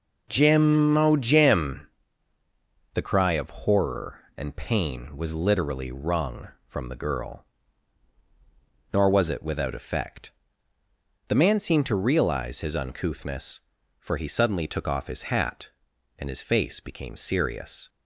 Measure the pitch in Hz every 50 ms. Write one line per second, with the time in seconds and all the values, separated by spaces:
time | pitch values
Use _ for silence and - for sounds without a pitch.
0 | _ _ _ _ _ _ - 123 147 151 156 156 151 151 151 151 151 151 151 151
1 | 156 156 151 143 123 113 143 156 151 139 110 87 78 71 71 - - _ _ _
2 | _ _ _ _ _ _ _ _ _ _ _ _ _ _ _ _ _ _ _ -
3 | - - - 98 92 90 85 76 71 - - - - 113 104 101 85 67 - 57
4 | - - - - _ _ _ - - 73 - - - - 117 107 87 76 64 62
5 | 60 62 71 73 80 80 78 80 85 101 104 92 78 71 69 65 65 64 62 67
6 | 71 82 87 85 76 64 58 55 - - - _ _ _ - 73 64 60 64 65
7 | 73 76 69 62 57 50 50 - _ _ _ _ _ _ _ _ _ _ _ _
8 | _ _ _ _ _ _ _ _ _ _ _ _ _ _ _ _ _ _ - 98
9 | 98 98 95 98 90 80 71 - - 78 76 71 71 64 62 53 - - - 76
10 | - - _ - - - _ _ _ _ _ _ _ _ _ _ _ _ _ _
11 | _ _ _ _ _ _ 107 123 160 196 214 208 - - 170 151 135 - 117 95
12 | 95 120 147 165 120 87 73 65 60 60 65 - - 78 76 78 67 65 64 -
13 | - 85 78 - - 73 67 67 - - - - _ _ _ _ _ _ _ _
14 | _ - 82 73 80 73 - - 117 113 104 90 80 - - - - 76 71 69
15 | - - 71 - - - 123 113 76 60 - _ - - _ _ _ _ _ _
16 | _ _ _ _ 71 69 65 - - - 117 113 85 58 - - _ - - -
17 | 69 60 - - - - 95 92 76 62 58 52 - - - - - - _ _
18 | _